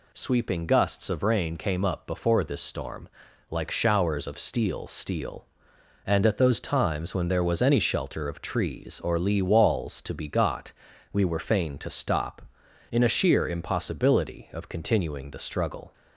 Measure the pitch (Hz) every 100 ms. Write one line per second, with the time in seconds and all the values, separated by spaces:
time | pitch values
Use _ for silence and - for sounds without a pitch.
0 | _ - - 123 - 87 82 127 98 -
1 | - 82 104 110 82 82 101 92 95 80
2 | - 82 117 113 73 71 - 78 65 52
3 | - - - _ _ 82 80 - 113 104
4 | 87 73 71 71 - 123 104 62 50 -
5 | - 85 60 50 - _ _ _ _ _
6 | - 101 107 - 127 117 - 139 95 76
7 | 82 95 87 90 87 85 127 135 - 80
8 | 67 - 73 76 - 123 87 57 - -
9 | 87 85 95 104 92 107 95 69 64 -
10 | - 82 76 120 101 64 - _ - -
11 | _ 101 92 82 - 104 82 71 - -
12 | - 85 60 - - _ _ _ _ 117
13 | 120 - 190 113 69 85 - 90 - 76
14 | 135 117 78 62 - - - 87 - 110
15 | 82 71 69 - - 95 80 90 - _
16 | _